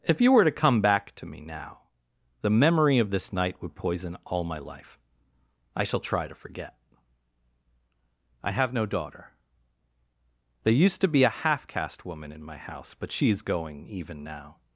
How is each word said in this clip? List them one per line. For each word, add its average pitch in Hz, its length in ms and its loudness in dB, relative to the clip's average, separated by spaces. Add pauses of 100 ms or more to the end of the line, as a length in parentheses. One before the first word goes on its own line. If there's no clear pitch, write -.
If 156 160 0
you 247 120 6
were 240 120 8
to 160 80 4
come 127 300 2
back 101 340 2
to - 120 -14
me 80 140 -12
now, 78 400 -12 (600)
the 107 80 0
memory 143 480 4
of 104 140 2
this 95 200 -2
night 92 300 -2
would - 140 -10
poison 85 500 -4
all 90 180 -2
my 82 140 -6
life. 76 400 -16 (800)
I 104 80 0
shall 104 160 0
try 82 280 -2
to 69 60 -14
forget. - 420 -12 (1700)
I 98 80 -4
have 120 240 0
no 113 140 0
daughter. 87 460 -6 (1300)
There 113 100 4
used 170 280 4
to 190 60 4
be 147 160 4
a 117 180 2
half 156 260 -2
caste - 360 -6
woman 78 280 -10
in 78 120 -14
my 76 140 -12
house, - 380 -14
but - 160 -8
she - 180 2
is 104 140 0
going 80 420 -4
even 80 380 -10
now. 76 380 -14 (140)